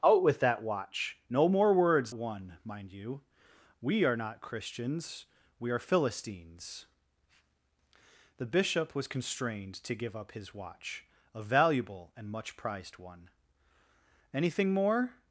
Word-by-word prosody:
Out 395 -3 +8
with - - +5
that 120 -4 +3
watch! 105 -4 -4
No 145 +6 +5
more 200 +3 +6
words 165 - +5
one, 105 -7 -8
mind 105 -3 -12
you! 120 +8 -10 0.6
We 180 - +2
are 120 - +3
not 110 0 -7
Christians, 125 - -7 0.3
we 120 - -4
are 120 - +1
Philistines." 105 - -2 1.5
The 130 - -6
Bishop 170 +2 +1
was 135 -1 -3
constrained 120 -7 -5
to 120 - -4
give 115 0 -7
up 105 -2 -11
his 105 -4 -13
watch - - -10 0.3
a 110 - -9
valuable 110 - +3
and 105 -2 -12
much 110 +1 -9
prized 100 -7 -8
one. 90 0 -19 1.0
"Anything 175 +7 +2
more? 220 +6 +2
120 Hz, 135 wpm, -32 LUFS, 105-160 Hz, 1.5 s, Out